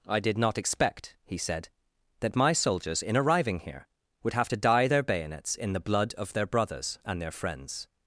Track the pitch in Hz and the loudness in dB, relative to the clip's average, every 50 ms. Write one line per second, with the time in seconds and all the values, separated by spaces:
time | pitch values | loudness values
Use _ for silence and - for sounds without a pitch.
0 | _ 90 104 110 101 110 104 107 117 113 - 113 95 - - _ 147 - - - | _ 0 -2 2 2 2 2 4 2 2 2 0 -4 -4 0 _ 0 0 0 -6
1 | - - - _ _ - 95 85 - - 85 80 - - _ _ _ _ _ _ | -18 -18 -20 _ _ -8 -6 -6 -4 -4 -4 -6 -6 -12 _ _ _ _ _ _
2 | _ _ _ _ - 110 - 127 131 151 165 - - 127 95 90 - 80 82 - | _ _ _ _ -4 -2 2 4 4 4 4 2 2 2 0 0 -2 -2 -4 -2
3 | - 98 107 131 139 147 165 180 156 117 92 85 - 92 76 67 - _ _ _ | 0 2 2 4 4 4 2 2 2 0 -2 -4 -6 -10 -12 -12 -16 _ _ _
4 | _ _ _ _ - 117 110 120 120 - 123 107 - 117 117 123 127 131 147 143 | _ _ _ _ -4 -2 0 0 0 0 0 2 4 4 6 6 6 4 2 2
5 | 131 - 101 85 78 76 78 76 - - - - 117 101 95 92 - 104 104 101 | 2 2 -2 -2 -2 -6 -8 -8 -6 -8 -6 -4 -2 -2 -2 -2 0 2 2 2
6 | 104 120 - - 104 - - 107 104 98 - 117 110 - 78 65 - - - - | 2 0 -2 -8 -10 -4 -2 -4 -2 0 0 0 0 0 -4 -8 -8 -8 -8 -8
7 | _ 107 95 87 82 80 - - - 90 78 65 67 67 - - - _ _ _ | _ -6 -6 -4 -4 -6 -6 -4 -6 -6 -6 -6 -10 -12 -12 -12 -12 _ _ _
8 | _ | _